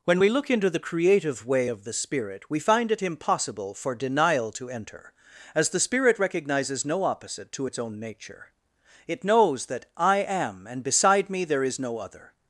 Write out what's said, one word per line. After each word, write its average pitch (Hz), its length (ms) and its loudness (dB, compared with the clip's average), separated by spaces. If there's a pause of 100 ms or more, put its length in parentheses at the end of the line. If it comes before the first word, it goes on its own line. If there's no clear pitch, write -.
When 180 160 2
we 196 120 6
look 269 200 0
into 214 200 2
the 165 100 0
creative 165 640 2
way 127 240 2
of 104 160 -6
the 117 80 -10
spirit 101 580 -6
we 151 100 -2
find 220 320 2
it 202 100 -2
impossible 139 720 -2
for 131 220 -4
denial 135 560 0
to 123 180 -12
enter, - 420 -12 (440)
as 156 140 2
the 180 100 -2
Spirit 247 400 2
recognizes 139 680 -2
no 175 180 0
opposite 104 500 -6
to 135 120 -4
its 127 140 -6
own 113 200 -8
nature. - 540 -14 (560)
It 165 160 -6
knows 190 420 4
that 123 200 -8 (100)
"I 190 220 4
Am 139 480 -4
and 123 180 -8
beside 190 460 4
me 185 160 -4
there 139 180 0
is 131 160 -2
no 120 180 -4
other." - 360 -14 (160)